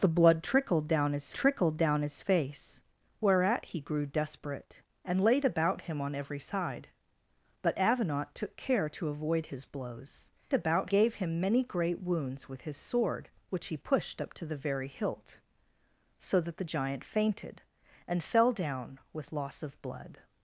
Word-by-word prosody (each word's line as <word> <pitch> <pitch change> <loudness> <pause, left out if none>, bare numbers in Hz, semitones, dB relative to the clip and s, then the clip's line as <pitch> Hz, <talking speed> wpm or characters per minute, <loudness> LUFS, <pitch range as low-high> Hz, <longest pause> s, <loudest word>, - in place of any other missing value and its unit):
The 175 -3 +4
blood 165 -1 +8
trickled 175 - +3
down 145 -3 +3
his 145 -1 -4
trickled 180 - +3
down 150 -2 +3
his 145 -1 -4
face, 150 -7 0 0.4
whereat 195 +2 +4
he 165 - -5
grew 145 0 -2
desperate, 145 -1 -5 0.2
and 185 +1 +1
laid 250 +6 +5
about 165 -10 +2
him 155 -4 -4
on 140 0 -3
every 140 +1 -5
side; 185 +5 -4 0.7
but - - +1
Avenant 190 - +2
took 210 - -7
care 245 -13 +1
to 155 +1 -4
avoid 155 +2 -1
his 135 -1 -9
blows, 130 0 -10 0.2
about 170 +4 +2
gave 210 +2 +4
him 165 -2 -1
many 210 +8 +3
great 175 -7 -1
wounds 145 -8 -3
with 130 -1 -9
his 150 -3 -7
sword, 240 +9 0 0.2
which - - -2
he - - -4
pushed - - 0
up - - -5
to 170 - -7
the 155 -1 -4
very 135 -1 -2
hilt; 135 - -5 0.8
so 185 - +2
that 170 -1 -7
the 190 - -3
giant 140 -4 -2
fainted, 215 -1 -1 0.5
and 175 -1 -1
fell 230 +8 +5
down 135 - -4
with 155 -1 -8
loss 145 -2 -5
of 150 -3 -8
blood. - - -10
160 Hz, 165 wpm, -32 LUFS, 145-190 Hz, 0.8 s, blood